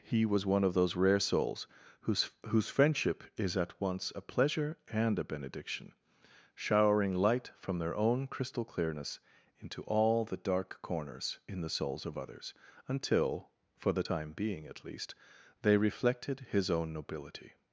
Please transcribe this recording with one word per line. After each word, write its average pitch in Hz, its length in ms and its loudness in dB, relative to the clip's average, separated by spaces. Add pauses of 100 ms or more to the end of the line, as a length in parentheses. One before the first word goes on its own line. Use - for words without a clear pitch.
He 113 220 2
was 101 200 2
one 98 180 4
of 92 100 4
those 90 220 4
rare 95 240 6
souls 71 480 0 (340)
whose - 300 -2 (160)
whose 110 240 2
friendship 139 520 2 (140)
is 95 180 -2
at 90 240 -2
once 92 360 -2
a 85 60 -8
pleasure 147 560 0 (100)
and 110 320 0
a 80 40 -2
benediction, 69 680 -8 (640)
showering 104 600 4
light 110 400 2
from - 220 -4
their 82 180 -2
own 123 320 2
crystal - 380 -4
clearness 80 540 -4 (400)
into - 240 -10
all 110 420 2
the 95 120 -4
dark 92 440 -2
corners 73 680 -6
in 92 140 -6
the 80 80 -4
souls 73 360 -4
of 76 120 -6
others, - 360 -10 (340)
until, 98 640 0 (240)
for - 180 0
the 87 100 2
time 78 320 -4
being 92 340 -4
at - 180 -14
least, - 320 -12 (460)
they 104 140 6
reflected 123 720 0
his 95 200 2
own 82 220 0
nobility. 78 640 -10 (180)